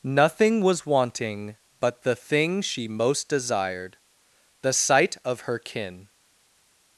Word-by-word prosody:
Nothing 160 +12 +4
was 185 -2 +2
wanting 115 -6 -2 0.2
but 120 0 -1
the 125 -1 0
thing 160 +10 0
she 125 - -3
most 115 +6 -1
desired 95 -9 -3 0.7
the 130 0 +1
sight 130 - +4
of 125 -2 -4
her 120 -1 -5
kin. 100 -4 -10
125 Hz, 120 wpm, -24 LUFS, 110-150 Hz, 0.7 s, Nothing